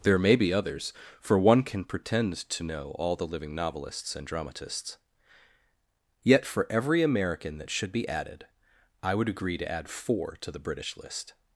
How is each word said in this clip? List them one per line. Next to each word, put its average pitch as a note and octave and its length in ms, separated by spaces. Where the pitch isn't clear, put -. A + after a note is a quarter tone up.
There G2 140
may G2 180
be G2 180
others, D#2 400
for - 180
one A2+ 260
can G2 200
pretend G2+ 520
to - 140
know D2+ 320
all F2 200
the E2+ 120
living D2+ 260
novelists D#2+ 640
and D2 100
dramatists. - 720
Yet B2+ 220
for - 240
every C#3 320
American F#2 560
that D#2 120
should - 220
be A2+ 160
added, D#2+ 380
I F#2 120
would A2+ 140
agree F#2 280
to D#2+ 140
add D#2+ 180
four - 520
to - 100
the - 80
British - 380
list. - 360